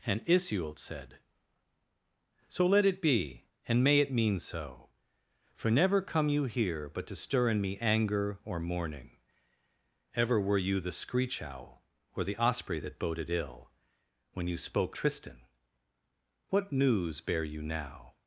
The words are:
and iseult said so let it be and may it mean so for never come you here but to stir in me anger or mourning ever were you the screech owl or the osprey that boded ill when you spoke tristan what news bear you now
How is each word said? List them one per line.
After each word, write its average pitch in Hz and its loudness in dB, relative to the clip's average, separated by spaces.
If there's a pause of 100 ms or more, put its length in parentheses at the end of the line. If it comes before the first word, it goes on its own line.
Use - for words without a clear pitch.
and 113 0
iseult 107 0
said 69 -10 (1300)
so - 0
let 196 6
it 190 2
be 98 0 (220)
and 117 4
may 143 6
it 139 2
mean 110 2
so 73 -8 (640)
for - -2
never 185 4
come 156 0
you 147 0
here 90 -2
but 90 -6
to 101 -8
stir 123 0
in 107 2
me 98 -2
anger 104 2
or 92 -4
mourning 82 -4 (1000)
ever 120 2
were 98 2
you 98 0
the 87 -4
screech - -2
owl 67 -12 (320)
or 98 -2
the 95 -4
osprey 117 0
that 73 -8
boded 82 -2
ill 78 -4 (640)
when 90 -2
you 87 -2
spoke - -2
tristan - -4 (1080)
what 190 0
news 113 2
bear 82 -2
you 78 -6
now 78 -6 (120)